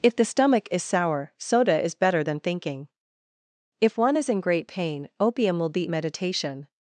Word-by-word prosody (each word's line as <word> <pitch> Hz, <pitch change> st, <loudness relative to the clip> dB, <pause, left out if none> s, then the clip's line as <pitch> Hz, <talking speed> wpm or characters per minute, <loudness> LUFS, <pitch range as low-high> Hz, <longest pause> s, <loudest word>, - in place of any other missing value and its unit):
If 240 Hz, -1 st, +6 dB
the 235 Hz, -, +4 dB
stomach 265 Hz, -2 st, +3 dB
is 180 Hz, -, 0 dB
sour, 160 Hz, -7 st, -1 dB
soda 235 Hz, -9 st, +3 dB
is 170 Hz, -, -2 dB
better 170 Hz, -2 st, +2 dB
than 150 Hz, -1 st, -3 dB
thinking. 155 Hz, -5 st, -5 dB, 0.9 s
If 225 Hz, +1 st, +3 dB
one 245 Hz, +5 st, +3 dB
is 300 Hz, -4 st, 0 dB
in 205 Hz, -5 st, +1 dB
great 175 Hz, -3 st, 0 dB
pain, 155 Hz, -6 st, -6 dB
opium 210 Hz, -4 st, +2 dB
will 165 Hz, -1 st, -1 dB
beat 170 Hz, +1 st, -3 dB
meditation. 160 Hz, -3 st, -4 dB
175 Hz, 175 wpm, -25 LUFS, 155-225 Hz, 0.9 s, If